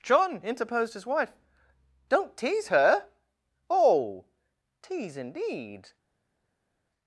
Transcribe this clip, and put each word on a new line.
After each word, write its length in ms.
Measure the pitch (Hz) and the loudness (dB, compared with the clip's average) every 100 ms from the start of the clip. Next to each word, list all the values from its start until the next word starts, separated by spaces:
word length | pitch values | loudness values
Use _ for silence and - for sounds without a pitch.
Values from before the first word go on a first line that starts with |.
'John!' 400 | - 277 381 233 | 2 2 2 -4
interposed 540 | 196 240 214 240 226 | -8 -6 -4 -4 -6
his 100 | 208 | -8
wife, 260 | 220 302 247 _ _ _ _ _ _ _ _ | -6 -4 -4 _ _ _ _ _ _ _ _
'don't 300 | 311 392 - | 0 0 -6
tease 320 | 247 427 415 | -4 -4 2
her.' 400 | 156 147 359 - _ _ _ _ _ _ | 4 6 4 -2 _ _ _ _ _ _
'Oh! 580 | 370 294 160 110 95 _ _ _ _ _ _ | 4 4 4 0 -10 _ _ _ _ _ _
Tease, 360 | - 370 196 139 | -12 -10 -8 -10
indeed! 760 | 123 302 453 208 110 101 - _ _ _ _ _ _ _ _ _ _ _ | -12 -8 -8 -8 -12 -16 -20 _ _ _ _ _ _ _ _ _ _ _